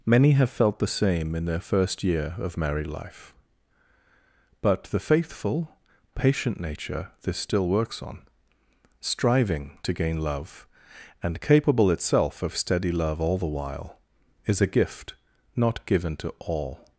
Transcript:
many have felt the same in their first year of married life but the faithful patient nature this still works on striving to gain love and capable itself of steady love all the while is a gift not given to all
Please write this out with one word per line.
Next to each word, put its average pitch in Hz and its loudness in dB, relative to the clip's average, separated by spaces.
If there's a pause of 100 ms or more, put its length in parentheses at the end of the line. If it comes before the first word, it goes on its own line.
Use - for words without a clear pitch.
many 123 6
have 135 4
felt 110 2
the 101 2
same 85 0
in 82 -2
their 85 -2
first 95 0
year 80 0
of 90 -6
married 76 -2
life - -12 (1200)
but 98 0
the 98 -2
faithful 156 -2 (380)
patient - 0
nature 78 -8 (100)
this 90 -4
still 95 0
works 104 0
on - -12 (760)
striving 101 0
to 92 -2
gain 82 0
love 73 -6 (540)
and 85 -4
capable 127 4
itself 82 0
of 82 -4
steady 90 0
love 80 -2
all 85 0
the 90 -2
while 71 -8 (460)
is 104 0
a 98 4
gift - -2 (400)
not 117 -2
given 85 0
to - -8 (100)
all 76 -6 (100)